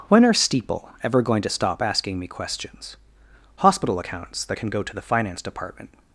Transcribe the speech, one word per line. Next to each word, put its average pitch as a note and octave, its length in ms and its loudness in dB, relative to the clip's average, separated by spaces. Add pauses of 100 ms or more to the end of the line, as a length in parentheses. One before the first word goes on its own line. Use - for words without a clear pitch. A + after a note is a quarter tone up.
When A3+ 180 8
are A#3 80 6
steeple - 560 -2 (140)
ever A#2+ 180 4
going A2+ 220 2
to - 60 -4
stop F#2 320 -2
asking G2 380 -4
me F2+ 80 -10
questions? - 720 -12 (600)
Hospital C#3 420 2
accounts - 500 -10
that G#2 100 -4
can G#2+ 160 -4
go G#2 140 -4
to - 100 -10
the F#2+ 80 -8
Finance A2 400 -2
Department.... - 480 -12 (240)